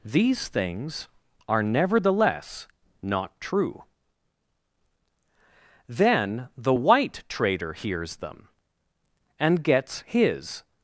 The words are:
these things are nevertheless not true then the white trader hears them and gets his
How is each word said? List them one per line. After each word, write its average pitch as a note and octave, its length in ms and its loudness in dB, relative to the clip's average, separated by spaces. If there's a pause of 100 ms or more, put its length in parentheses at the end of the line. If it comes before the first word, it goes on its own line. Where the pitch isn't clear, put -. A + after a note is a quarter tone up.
these G#3+ 440 0
things G2+ 600 -6 (400)
are A2 140 2
nevertheless F3 1040 0 (360)
not F#2+ 360 -4
true - 440 -4 (2000)
then B2 720 0
the C3 160 2
white F3 560 2
trader F2+ 460 -2
hears E2+ 420 -6
them - 320 -12 (920)
and D#3+ 260 2
gets C3+ 420 2
his B2 580 -2 (200)